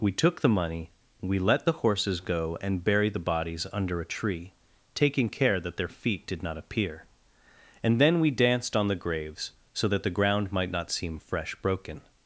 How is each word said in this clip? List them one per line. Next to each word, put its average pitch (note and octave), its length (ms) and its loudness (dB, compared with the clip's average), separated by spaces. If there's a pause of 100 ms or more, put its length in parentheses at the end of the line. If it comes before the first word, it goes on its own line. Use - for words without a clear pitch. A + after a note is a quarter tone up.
We G2+ 100 4
took F3 300 2
the C3+ 80 6
money, E2 400 0 (320)
we F#2+ 160 0
let F#2+ 300 2
the E3 80 2
horses G2+ 480 0
go, E2 400 -2
and F#2+ 240 -2
buried G#2 320 2
the G2 40 -4
bodies E2 540 -2
under F2+ 260 -2
a E2 60 -4
tree, F#2 480 -4 (420)
taking C#3 360 2
care A2 280 2
that E2+ 200 -6
their F2 100 -2
feet - 380 -4
did E2 160 -6
not D#2+ 160 -4
appear; E2 480 -4 (760)
and A2+ 160 4
then D#3+ 220 6
we D#3 100 4
danced B2 460 2
on G#2 120 2
the G2+ 60 2
graves, D#2+ 580 -4 (200)
so - 160 0
that G2 140 2
the G#2 80 0
ground G2+ 420 2
might F#2 180 0
not F2 200 -4
seem E2 280 -4
fresh - 380 -4
broken. F#2 460 -4 (240)